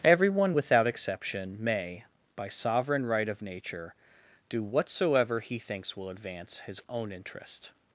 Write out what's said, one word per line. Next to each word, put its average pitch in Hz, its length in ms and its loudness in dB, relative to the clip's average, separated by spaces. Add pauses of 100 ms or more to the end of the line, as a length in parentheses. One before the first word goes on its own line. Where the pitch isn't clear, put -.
Everyone 185 520 6
without 120 340 6
exception 95 720 -4
may, 95 440 -2 (340)
by 101 100 -6
sovereign 131 580 0
right 110 220 2
of 104 160 -4
nature, 90 540 -10 (540)
do 117 120 0
whatsoever 120 800 2
he 120 180 -6
thinks - 380 -8
will 95 140 -8
advance 92 560 -10
his 95 240 -6
own 113 240 -6
interest. - 580 -12 (220)